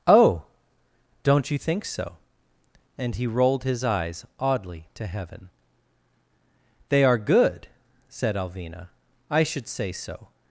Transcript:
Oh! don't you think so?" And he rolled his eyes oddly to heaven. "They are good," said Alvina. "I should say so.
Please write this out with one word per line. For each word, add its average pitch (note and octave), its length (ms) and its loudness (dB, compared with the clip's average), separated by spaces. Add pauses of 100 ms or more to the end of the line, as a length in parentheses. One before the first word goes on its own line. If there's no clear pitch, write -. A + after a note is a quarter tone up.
Oh! F3 360 6 (800)
don't C#3 280 2
you C#3+ 80 -2
think F3+ 260 -4
so?" - 320 -8 (800)
And B2 160 -4
he A#2+ 140 -4
rolled B2+ 360 2
his B2+ 200 -2
eyes F2+ 420 -2 (140)
oddly F#2+ 560 -4
to A2+ 100 -8
heaven. F#2 460 -10 (1400)
"They C#3 140 4
are B2 160 4
good," C#3+ 480 2 (420)
said G#2+ 260 -2
Alvina. F2 540 -8 (400)
"I D#3 140 2
should D3 240 -4
say G2+ 240 -6
so. - 380 -14 (220)